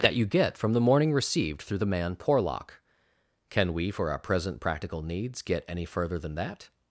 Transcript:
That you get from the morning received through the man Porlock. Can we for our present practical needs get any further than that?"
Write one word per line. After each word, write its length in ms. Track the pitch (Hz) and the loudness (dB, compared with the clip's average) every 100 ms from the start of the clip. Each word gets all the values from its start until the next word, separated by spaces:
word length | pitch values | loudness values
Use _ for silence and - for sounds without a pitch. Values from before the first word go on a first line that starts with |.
That 140 | 113 | 4
you 100 | 98 | 2
get 320 | 104 180 127 - | 2 2 2 0
from 160 | 110 | 0
the 80 | 117 | 4
morning 320 | 120 139 156 | 6 6 4
received 480 | 143 - 175 82 73 | 0 0 0 0 -4
through 160 | - 98 | -4 -2
the 80 | |
man 300 | 101 90 87 | 0 0 -2
Porlock. 680 | 90 - 139 87 57 - - _ _ _ _ _ _ _ | -2 2 2 2 -4 -8 -20 _ _ _ _ _ _ _
Can 200 | 110 92 | 0 2
we 200 | 82 92 | 0 -2
for 180 | 101 82 | -2 -2
our 80 | 71 | -2
present 420 | - 92 90 71 | 0 0 0 -4
practical 440 | - 78 85 82 | -4 -4 -4 -6
needs 400 | 80 87 123 123 | -4 -4 -4 -8
get 200 | - 87 - | -2 -2 -2
any 180 | 87 | -6
further 320 | 85 90 85 85 | -4 -2 -2 -2
than 160 | 80 | -4
that?" 380 | 76 101 - - _ _ | -4 -6 -8 -16 _ _